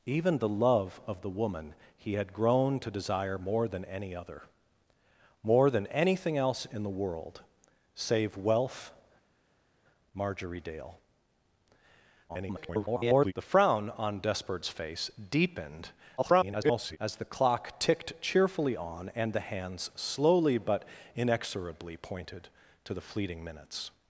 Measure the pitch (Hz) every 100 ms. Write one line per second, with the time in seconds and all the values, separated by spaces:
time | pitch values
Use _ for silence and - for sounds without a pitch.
0 | - 151 175 147 110 104 120 117 95 -
1 | - 92 104 92 113 85 78 - - _
2 | 110 101 95 95 113 127 135 135 117 101
3 | 92 95 98 95 92 110 113 92 92 95
4 | 98 87 85 73 - _ _ _ _ _
5 | _ _ _ _ 107 120 139 117 101 139
6 | 180 185 170 147 131 120 - 107 104 95
7 | 98 82 78 - - _ _ _ _ -
8 | - 110 107 98 98 113 127 - - -
9 | _ _ _ _ _ _ _ _ _ _
10 | _ 98 101 95 92 87 82 78 65 -
11 | _ _ _ _ _ _ _ _ _ -
12 | _ _ _ 92 95 95 - 90 104 117
13 | 120 131 120 113 - 190 196 110 104 -
14 | 107 101 104 98 - 92 - - 80 82
15 | - - 101 147 180 - 76 78 85 -
16 | - - - 180 180 107 135 117 - -
17 | 107 - 110 - 127 120 - - - 165
18 | - - - 185 190 175 139 98 85 82
19 | 95 117 113 104 - 101 92 90 - -
20 | - - 151 180 156 120 101 101 - -
21 | - - 120 113 - 101 87 78 85 82
22 | - 92 90 92 - _ - _ - 92
23 | - 107 98 82 82 76 71 - - _